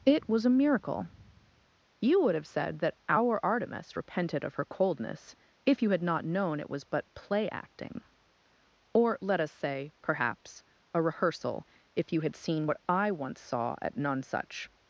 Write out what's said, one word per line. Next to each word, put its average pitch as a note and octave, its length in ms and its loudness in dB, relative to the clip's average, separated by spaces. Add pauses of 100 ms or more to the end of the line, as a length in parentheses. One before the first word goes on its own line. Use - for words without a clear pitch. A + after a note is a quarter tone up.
It D4 220 6
was A3 200 2
a B3+ 80 6
miracle. C4+ 500 2 (920)
You E4 220 4
would A3+ 120 4
have D#3 140 -2
said D#3 320 -4
that D#3+ 160 0 (120)
our A3+ 380 2
Artemis - 540 -4
repented E3+ 480 -4
of - 100 -8
her C#3+ 80 -2
coldness; - 720 -4 (300)
if C4 180 4
you A3 60 2
had F#3 120 2
not E3+ 220 0
known E3 380 -2
it - 80 -10
was C#3 160 -6
but - 300 -4
play G#3 340 -2
acting; - 520 -10 (920)
or A#3 260 4
let F#3+ 220 0
us D3+ 100 -2
say C#3 400 -6 (100)
perhaps - 640 -4 (320)
a E3+ 60 4
rehearsal D#3+ 680 -2 (300)
if - 160 -2
you D#3+ 80 2
had D#3 160 -2
seen D#3 320 -2
what - 240 -2
I G3 200 2
once D3 300 -6
saw A#2+ 420 -2
at - 140 -4
Nonsuch. - 720 -4 (220)